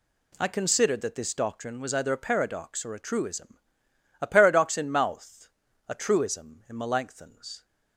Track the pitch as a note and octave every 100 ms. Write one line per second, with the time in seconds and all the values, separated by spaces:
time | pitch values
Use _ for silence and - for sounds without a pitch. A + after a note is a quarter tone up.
0 | _ _ _ - F#3+ - F#3+ - A3 A#2+
1 | A2+ - A2+ - A2 - A#2 A#2+ C3 C3+
2 | C3+ C3 - A#3 A#2+ F#2 - - A#2 G#2+
3 | - A#3 A#2 - - - _ _ _ _
4 | _ _ - G3+ G3 E3 D#3 - C#3+ C#3+
5 | B2 - - - - _ _ _ - B2
6 | - F#3 A2 - D#2+ D#2+ - A#2 A#2 B2+
7 | B2 - E2 _ - - _ _ _